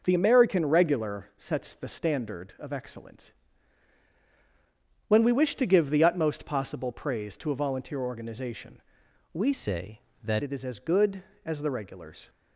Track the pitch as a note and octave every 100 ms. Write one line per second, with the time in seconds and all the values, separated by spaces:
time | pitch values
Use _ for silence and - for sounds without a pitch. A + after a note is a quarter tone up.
0 | - F3+ G3+ B3 A#3+ F#3+ D3+ D#3+ E3+ C3
1 | G#2+ G2+ - _ - D3+ - - - -
2 | E3 C#3+ A2 F2+ G2 - C#3+ C3+ - -
3 | G1+ - - _ _ _ _ _ _ _
4 | _ _ _ _ _ _ _ _ _ _
5 | _ G#3+ A#3 A#3+ D4+ - A3 F3+ C#3+ D3
6 | E3 F3+ D#3 - - C#3+ C3+ C3+ B2+ -
7 | D3+ A#2 G#2 - D#3 C3 C#3+ C3 - C#3+
8 | B2 A2+ A2+ A2 B2+ A2 - - _ _
9 | _ _ _ D#3+ B3+ C4+ - F2 G2 G#2+
10 | _ _ A2 A2 C3+ C3+ B2+ A#2+ - F#3
11 | G#3 G3 - _ - D3+ D3 B2 G2+ F#2
12 | D#2 - - _ _